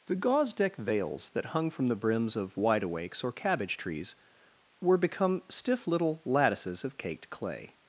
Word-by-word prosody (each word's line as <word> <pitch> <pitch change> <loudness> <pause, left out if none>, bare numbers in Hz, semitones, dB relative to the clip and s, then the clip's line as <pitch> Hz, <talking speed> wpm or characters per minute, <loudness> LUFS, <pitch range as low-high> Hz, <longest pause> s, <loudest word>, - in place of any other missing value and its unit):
The 180 - 0
gauze 255 +5 +3
deck 195 -2 +1
veils 105 - -2
that - - -3
hung 160 0 0
from 135 -5 -1
the 120 - +2
brims 110 +1 +1
of 95 -3 -5
wide 105 +1 +3
awakes 85 -1 -4
or 125 -1 -2
cabbage - - 0
trees 75 - -6 0.6
were 185 +1 +6
become 185 0 +1
stiff 250 -1 +1
little 165 -2 +1
lattices 125 -9 +2
of - - -6
caked - - -7
clay. - - -8
140 Hz, 175 wpm, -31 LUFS, -, 0.6 s, were